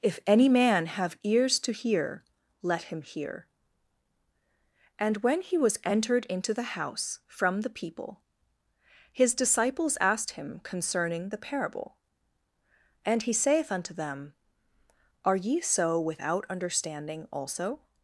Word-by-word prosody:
If 200 - 0
any 225 +7 +8
man 240 -9 +5
have 180 -1 -4
ears 250 +5 +4
to 250 - -2
hear, 230 -1 -2 0.4
let 175 -2 -1
him 160 -2 -9
hear." 145 +1 -10 1.5
And 215 0 0
when 265 - +2
he 365 -1 -1
was 235 - +3
entered 225 +3 +2
into 185 +4 -2
the 240 +2 -5
house - - -4
from 190 +2 0
the 245 -1 -7
people, 170 -3 -11 0.9
his 255 -2 +4
disciples 260 +4 +3
asked 215 +4 +2
him - - -12
concerning 175 0 -2
the 215 - -7
parable. 285 - -6 1.1
And 225 0 +1
he 235 -1 -1
saith 285 +3 +3
unto 180 -2 -4
them: 145 -2 -8 0.9
"Are 190 0 +4
ye 245 - -1
so 165 - +2
without 160 +3 -3
understanding 160 -4 -4
also? 175 - -5
205 Hz, 130 wpm, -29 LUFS, 175-245 Hz, 1.5 s, any